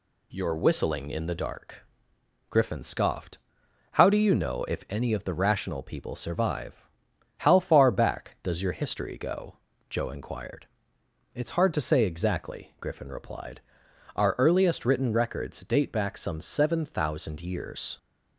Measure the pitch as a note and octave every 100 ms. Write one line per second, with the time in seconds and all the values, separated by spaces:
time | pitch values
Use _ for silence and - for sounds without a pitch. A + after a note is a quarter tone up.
0 | _ _ _ F2+ F2+ D#2+ B2 E3+ E2+ D2
1 | C#2 D#2+ E2 E2+ C2 G#1+ - - _ _
2 | _ _ _ _ _ A2+ - D2+ - -
3 | G2+ A#1+ - - _ _ _ _ _ -
4 | F#3 G#3 G#3+ B2+ C#2 B1 - E2+ - G#2+
5 | A#2+ G#2 - D#2+ G2 G2+ - C#2+ - C#2+
6 | - C#2+ - F2 A2+ C#2+ A1+ - _ _
7 | _ _ _ _ D3+ F#3 - D#3 C3 G2
8 | A2 - - - F2+ E2 F#2 E2 C#3+ -
9 | A#1 G#1 C2 - - - _ _ _ -
10 | C#2 C#2+ - B1 A#1+ - - _ _ _
11 | _ _ _ - A#2+ - F#3 D3+ - C#3+
12 | G2+ E2 G#2 F2+ - G#1 - _ D2 -
13 | C2+ C2 - - - - _ _ _ _
14 | - - G2+ - C#3 F3+ F#3+ - A#2 C3
15 | C3 A2 A#2 - B1+ - - B2+ C#3+ A2
16 | G2+ - - D#2+ - - D3+ E3 D#3 -
17 | D#2 D#2 - D2+ E2+ F2+ G1+ - - -
18 | _ _ _